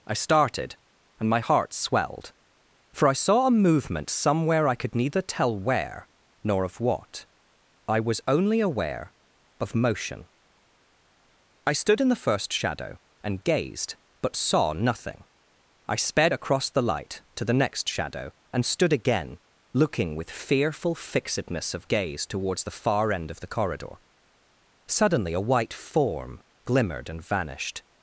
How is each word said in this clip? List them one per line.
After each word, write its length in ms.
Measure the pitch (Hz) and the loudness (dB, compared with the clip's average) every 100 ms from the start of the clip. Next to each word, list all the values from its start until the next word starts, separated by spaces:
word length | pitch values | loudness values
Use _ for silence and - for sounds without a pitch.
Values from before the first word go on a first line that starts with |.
| - | -6
I 60 | |
started, 640 | 107 - 156 135 - 65 - _ _ _ _ | -4 2 4 4 -2 -8 -10 _ _ _ _
and 100 | 110 | 0
my 120 | 117 | 0
heart 340 | - 143 - | 4 2 2
swelled; 600 | - - 117 82 - - _ _ _ _ _ _ | -4 0 0 0 -6 -14 _ _ _ _ _ _
for 160 | - 143 | 2 2
I 120 | 135 | 4
saw 260 | - 226 262 | 4 4 6
a 100 | 233 | 6
movement 520 | 190 156 - 80 - | 6 4 2 -4 -4
somewhere 580 | - 147 156 160 160 147 | 0 2 2 2 2 2
I 80 | |
could 200 | 123 120 | 0 -2
neither 260 | 120 131 190 | 0 0 -2
tell 360 | - - 131 104 | -4 0 0 0
where, 500 | 101 120 71 - - _ _ _ | 0 0 -2 -8 -16 _ _ _
nor 220 | 107 98 | 0 0
of 160 | 92 - | 0 -2
what: 480 | 120 92 - - - _ _ _ _ _ - | -2 -2 -6 -18 -18 _ _ _ _ _ -2
I 100 | 113 | 0
was 220 | 113 113 - | 0 -2 0
only 340 | 147 202 226 | 2 2 2
aware 540 | 202 117 78 60 - _ _ _ _ _ | 0 0 -2 -4 -10 _ _ _ _ _
of 160 | 117 | -2
motion. 520 | 113 123 107 - 98 87 _ _ _ _ _ _ _ _ _ _ _ _ _ - | 2 2 0 -6 -10 -14 _ _ _ _ _ _ _ _ _ _ _ _ _ -2
I 60 | |
stood 260 | 147 - 214 | 0 2 4
in 100 | 262 | 4
the 140 | 240 | 2
first 300 | - 104 - | 2 0 -2
shadow, 460 | - 95 76 57 - _ _ | -2 -2 -4 -10 -12 _ _
and 200 | - 95 | -6 -2
gazed, 520 | - 147 69 50 - - _ _ | 0 0 -2 -8 -10 -10 _ _
but 160 | - - | -4 -2
saw 380 | - 180 85 | 2 2 2
nothing. 500 | 80 120 113 - - - _ _ _ _ _ - | 2 0 -2 -8 -14 -20 _ _ _ _ _ -4
I 80 | - | -2
sped 380 | - - 165 | 0 2 2
across 400 | 135 - 135 - | 0 0 0 0
the 100 | 139 | 0
light 400 | 120 76 65 - _ - | 0 -2 -6 -16 _ -6
to 100 | 110 | 0
the 80 | |
next 340 | 123 135 - - | 2 2 -2 -4
shadow, 440 | - 76 67 67 _ _ | -4 -4 -6 -10 _ _
and 140 | 123 - | -2 0
stood 280 | - 175 | 2 2
again, 440 | 143 - 107 67 - _ _ _ | 4 2 0 -2 -12 _ _ _
looking 420 | 123 151 - 90 78 | 2 2 2 -2 -2
with 260 | 82 - | -8 -10
fearful 540 | - 135 147 151 170 170 | 0 2 2 -2 -4 -4
fixedness 800 | - 135 - - - 85 - 87 | -4 -4 -2 -6 -4 -4 -4 -6
of 120 | - | -2
gaze 380 | 110 90 73 - | -2 -2 -6 -6
towards 380 | 95 95 92 | -4 -2 -4
the 140 | - - | -6 -4
far 340 | 117 104 110 | -2 0 0
end 180 | 92 80 | -2 -4
of 120 | 82 | -10
the 120 | - | -8
corridor. 460 | - 98 73 - - _ _ _ _ _ _ _ _ - | -4 -2 -4 -10 -16 _ _ _ _ _ _ _ _ -6
Suddenly 460 | - 208 156 87 | 2 2 2 0
a 140 | 85 104 | -2 2
white 260 | 127 117 | 0 0
form 680 | - - 160 127 78 64 60 _ _ - | -8 -2 2 2 -2 -8 -14 _ _ 0
glimmered 440 | 127 104 65 65 | 2 2 -4 -8
and 120 | 80 | -12
vanished. 640 | - 101 80 65 - - _ _ | -4 -4 -4 -8 -10 -10 _ _